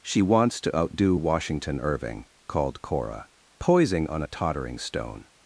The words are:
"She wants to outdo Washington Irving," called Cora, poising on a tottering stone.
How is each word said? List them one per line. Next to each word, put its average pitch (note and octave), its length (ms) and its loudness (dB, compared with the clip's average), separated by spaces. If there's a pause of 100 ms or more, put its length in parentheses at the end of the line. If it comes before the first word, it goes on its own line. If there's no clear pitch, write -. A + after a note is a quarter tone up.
"She - 200 2
wants A2+ 380 4
to - 140 -2
outdo F2+ 400 2
Washington D#2 680 0
Irving," B1 480 -4 (180)
called C#2 340 -2
Cora, A1 460 -6 (320)
poising A2 480 4
on D#2 160 -4
a D2 60 -4
tottering C#2 500 -4
stone. A1 480 -8 (200)